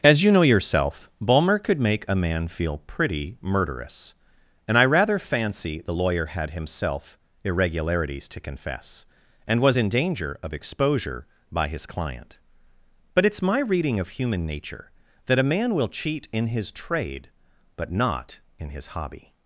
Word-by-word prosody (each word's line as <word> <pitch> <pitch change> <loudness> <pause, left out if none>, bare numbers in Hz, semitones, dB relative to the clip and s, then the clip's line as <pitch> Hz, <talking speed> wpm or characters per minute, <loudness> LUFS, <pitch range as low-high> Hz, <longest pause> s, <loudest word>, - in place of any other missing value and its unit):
As 145 +3 +9
you 210 - +8
know 190 -3 +8
yourself, 120 - +3
Bulmer 165 - +5
could 200 -5 0
make 105 -3 +1
a 100 - +1
man 85 -3 -1
feel 80 -3 -4
pretty 75 - -3
murderous, 90 -10 -3 0.5
and 110 - +1
I 120 - +10
rather 195 +10 +5
fancy 105 - -3
the 85 - -7
lawyer 85 -1 0
had 75 -1 -5
himself 80 -2 -4 0.2
irregularities 85 -5 -1
to - - -11
confess, 70 -3 -9 0.4
and 115 +2 +2
was 135 -1 +6
in 115 -5 +2
danger 120 - -1
of - - -8
exposure 125 - -1 0.2
by 80 -3 -1
his 80 0 -6
client. 70 -8 -8 0.8
But 180 - +6
it's 210 -1 +3
my 195 +9 +2
reading 175 - +1
of 95 0 -5
human 115 -10 -2
nature 75 -2 -9 0.3
that 130 0 +3
a 135 +2 +4
man 220 +6 +1
will 140 - +1
cheat 155 -3 -5
in 115 +1 -1
his 110 -5 -3
trade, 70 -1 -5 0.4
but - - -7
not - - -2 0.2
in 80 - -10
his 75 0 -10
hobby. - - -10
100 Hz, 160 wpm, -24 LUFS, -, 0.8 s, I